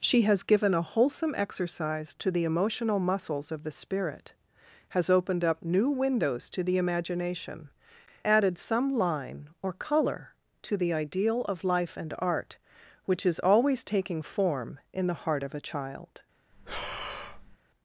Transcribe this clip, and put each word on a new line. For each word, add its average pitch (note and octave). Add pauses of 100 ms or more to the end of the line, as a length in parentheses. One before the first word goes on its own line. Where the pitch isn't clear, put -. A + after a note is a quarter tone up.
She A#3+
has G3+
given G#3
a E3+
wholesome C4+
exercise D#3
to -
the E3+
emotional G3+
muscles F3+
of D3+
the D#3
spirit, - (560)
has F3+
opened F3+
up E3
new F#3
windows B3+
to F3+
the F3+
imagination, F3 (560)
added G#3
some C4+
line C#3+ (120)
or F#3
colour G#3 (280)
to -
the F3
ideal F#3+
of F3+
life F3+
and D#3+
art F3 (460)
which F#3
is E3+
always A#3+
taking F3+
form C#3 (120)
in F#3
the F3+
heart D3
of C3+
a D3
child. C3+ (1600)